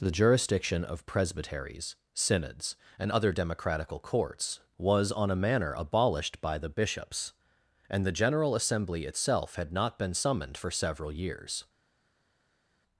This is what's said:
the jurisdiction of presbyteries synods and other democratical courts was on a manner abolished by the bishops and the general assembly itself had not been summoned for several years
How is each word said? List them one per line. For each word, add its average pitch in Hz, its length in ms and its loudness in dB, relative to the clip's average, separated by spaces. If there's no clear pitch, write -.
the 90 180 0
jurisdiction 104 640 4
of - 220 -8
presbyteries - 920 -4
synods - 640 0
and 101 140 -2
other 110 220 4
democratical 82 640 -2
courts - 640 -2
was 101 340 4
on 104 200 2
a 92 40 4
manner 95 380 2
abolished 85 680 0
by 78 200 -2
the 78 100 -6
bishops - 640 -4
and 98 160 0
the 95 60 2
general 139 420 2
assembly 92 520 0
itself - 500 0
had 82 160 -4
not 104 260 -2
been 95 160 -2
summoned 87 420 -2
for 92 140 -6
several 78 420 -4
years - 520 -6